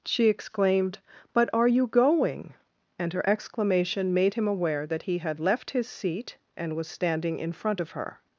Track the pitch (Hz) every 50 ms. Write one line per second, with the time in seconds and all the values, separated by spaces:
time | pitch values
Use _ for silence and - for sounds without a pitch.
0 | _ - - - 233 220 208 - - - - - 196 190 190 190 190 190 180 -
1 | _ _ - - - _ _ 240 233 - - 226 233 247 240 254 262 226 - 240
2 | 247 285 339 330 247 160 135 143 - - 131 _ _ _ _ _ _ _ _ -
3 | 180 175 170 185 - 196 214 214 - - - - 208 202 190 180 180 - - 202
4 | 190 185 180 180 185 196 196 233 214 208 202 185 175 160 151 147 151 151 165 160
5 | - - 175 175 156 165 156 151 156 180 214 - - - - 254 226 - - -
6 | - 180 160 202 254 - - _ _ _ _ - 170 165 156 160 160 - - -
7 | 185 170 160 160 160 165 165 - - 165 170 - - 214 208 185 170 - - 147
8 | - - - - _ _ _